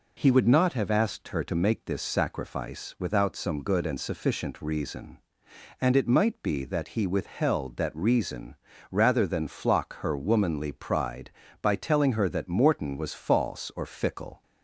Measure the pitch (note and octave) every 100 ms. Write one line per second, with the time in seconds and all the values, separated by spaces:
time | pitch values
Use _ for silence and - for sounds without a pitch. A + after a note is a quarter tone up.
0 | _ - C#3 B2+ G#2+ C#3+ F3+ B2 G2 G#2+
1 | A2 - - F2 C#2+ E2+ G2 A#2 - D2
2 | - - D#2 - C2+ C2+ A#1 C#2+ - -
3 | F2 G#2 G2+ - G2+ D2+ C2+ F#2 D#2 C2+
4 | - F#2 C#3 - D2 - D#2 D#2 C#2 C2+
5 | A1+ C2 _ _ _ - - - C3 C3
6 | G2+ C3+ A3 - F2+ C#2+ C2+ F2 D#2 -
7 | F#2+ F#2+ - - D3 F2+ C2 B1 D#2+ D#2
8 | G#2 B2 F#2+ B1 A#1 C#2+ _ - - F#2
9 | A#2 A#2+ F#2+ E2+ D#2 - A#2+ G2 - -
10 | E2 C#2+ D#2 A2 F#2 D2+ D2+ C#2 - F2+
11 | C2 A#1+ C2+ - - - G#2+ G2+ - D3+
12 | C#3 A2 F#2+ E2 E2 F2+ C#3+ D#3 C#2+ C#2
13 | D#2 - - A2+ A#1 G1+ - - D#2 -
14 | - - - - _ _